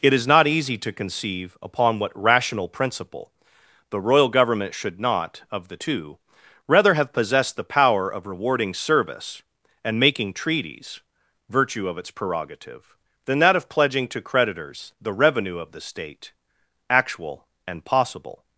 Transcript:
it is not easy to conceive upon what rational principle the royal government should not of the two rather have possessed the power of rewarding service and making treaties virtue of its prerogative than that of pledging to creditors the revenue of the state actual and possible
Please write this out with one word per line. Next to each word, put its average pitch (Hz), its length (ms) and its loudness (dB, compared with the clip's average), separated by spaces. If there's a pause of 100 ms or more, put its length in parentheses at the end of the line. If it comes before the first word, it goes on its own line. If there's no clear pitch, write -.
it 139 120 4
is 120 120 0
not 151 220 6
easy 143 320 -2
to - 120 -6
conceive 92 680 -8
upon 113 380 0
what 101 220 -6
rational 113 460 2
principle - 640 -8 (600)
the 104 80 -4
royal 127 300 4
government 113 440 2
should 92 260 -8
not 101 520 -4
of 92 160 -8
the 92 100 -16
two 82 440 -8 (500)
rather 190 260 6
have 147 180 0
possessed 127 440 0
the - 80 -8
power 110 440 2
of 95 180 -10
rewarding 101 460 -2
service - 720 -2 (400)
and 113 160 -2
making 123 360 2
treaties 127 680 -8 (480)
virtue 113 400 -2
of 85 100 -6
its - 120 -14
prerogative 76 840 -10 (300)
than 139 160 0
that 180 160 6
of - 120 -4
pledging 135 380 0
to - 140 -8
creditors 87 800 -4
the 107 120 -4
revenue 101 460 2
of 82 140 -12
the 78 80 -14
state - 520 -14 (560)
actual 87 560 -2 (220)
and 85 160 -10
possible - 640 -2 (120)